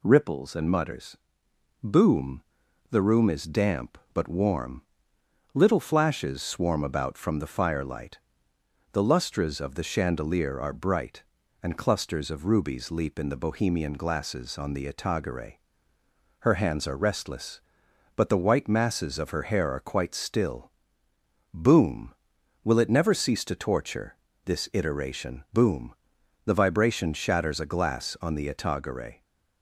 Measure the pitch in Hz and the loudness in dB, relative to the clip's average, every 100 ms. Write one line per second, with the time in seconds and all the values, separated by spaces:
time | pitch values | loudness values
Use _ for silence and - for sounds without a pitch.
0 | - 143 - 71 69 82 80 90 71 62 | 8 6 6 -8 -6 -2 0 0 -2 -8
1 | - - _ _ _ _ _ _ 110 143 | -14 -20 _ _ _ _ _ _ 2 6
2 | 214 90 67 69 _ _ _ _ _ 113 | 6 4 0 -8 _ _ _ _ _ 2
3 | 98 117 110 73 80 78 104 76 62 - | 4 6 4 2 -2 0 2 0 -6 -16
4 | _ - - 85 104 80 62 65 _ _ | _ -4 -2 0 0 0 -4 -12 _ _
5 | _ _ _ _ _ 135 202 202 - 156 | _ _ _ _ _ 2 4 4 2 2
6 | 156 - 73 65 - - 85 80 71 67 | 2 0 -6 -6 -8 -2 0 0 0 -2
7 | 67 - - 76 76 - 87 73 67 60 | -4 -4 -4 -4 -4 -2 0 -2 -6 -10
8 | 58 - _ _ _ _ _ _ _ 101 | -14 -20 _ _ _ _ _ _ _ 0
9 | 104 175 - - 80 71 69 69 82 - | 2 2 2 -2 -2 -2 -6 -6 -4 0
10 | 90 80 78 90 71 67 71 69 92 90 | 0 0 0 0 -2 -4 -6 -4 -2 -2
11 | 60 - _ _ _ _ 90 82 - 90 | -4 -14 _ _ _ _ -6 -2 0 0
12 | - 80 73 78 85 110 71 62 - 80 | -2 -6 -6 -4 2 2 2 -6 -6 -4
13 | 78 - 71 69 80 - 98 87 76 71 | -4 -4 -6 -4 -6 0 0 2 -2 -4
14 | 82 80 - 64 62 - 71 69 69 - | -4 -4 -6 -10 -10 -8 -6 -6 -6 -6
15 | 98 82 71 62 55 - _ _ _ _ | -4 -4 -4 -10 -12 -18 _ _ _ _
16 | _ _ _ _ 120 92 98 78 73 69 | _ _ _ _ 0 2 2 0 -4 0
17 | 104 - - 65 - - _ _ _ _ | 0 -2 -10 -12 -12 -16 _ _ _ _
18 | _ - 107 98 92 131 - 110 117 - | _ -2 2 4 4 2 4 2 2 -2
19 | 76 76 76 80 69 107 78 67 - 101 | -6 -4 -4 -4 -2 0 0 -4 -4 -2
20 | 87 - - 117 87 60 - _ _ _ | -2 -6 -4 -2 -2 -4 -14 _ _ _
21 | _ _ _ _ _ 82 92 160 85 57 | _ _ _ _ _ 0 8 8 6 -2
22 | 57 _ _ _ _ _ - 113 113 123 | -12 _ _ _ _ _ 2 4 6 4
23 | 190 180 - 117 - 95 - 87 - 62 | 4 2 0 -2 -2 -6 0 0 -2 -10
24 | 52 _ _ _ - 87 - 101 78 73 | -10 _ _ _ -4 -4 -2 -2 -2 -2
25 | 67 65 65 64 - 107 120 71 60 - | -6 -8 -10 -12 -2 4 4 2 -8 -18
26 | _ _ _ _ - 98 95 85 117 - | _ _ _ _ 0 4 4 4 0 0
27 | 87 76 - 87 80 73 73 87 85 62 | -4 -2 0 0 0 -4 -4 -2 -2 -2
28 | - - 85 76 71 67 87 73 69 62 | -8 -6 -4 -4 -4 -4 -4 -4 -6 -10
29 | 58 - _ _ _ _ | -12 -16 _ _ _ _